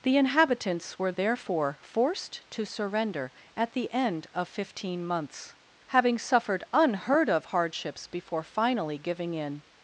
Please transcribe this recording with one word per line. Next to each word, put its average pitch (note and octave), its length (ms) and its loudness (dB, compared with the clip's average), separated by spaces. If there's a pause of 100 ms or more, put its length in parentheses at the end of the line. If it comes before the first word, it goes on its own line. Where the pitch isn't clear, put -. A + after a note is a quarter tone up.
The C4 140 4
inhabitants C4 800 2
were F#3 140 0
therefore F3+ 720 0
forced - 720 -2
to A3 120 -4
surrender G3+ 680 -2 (240)
at A3+ 180 -2
the A#3+ 180 -2
end A3 420 -2
of F3 140 -4
fifteen F3+ 580 -6
months, E3+ 500 -6 (320)
having A#3+ 300 4
suffered A3 540 0
unheard C4+ 560 4
of E3 180 2
hardships E3 600 -2
before E3+ 360 -4
finally G#3+ 540 -2
giving E3+ 360 -4
in. D3 280 -4 (220)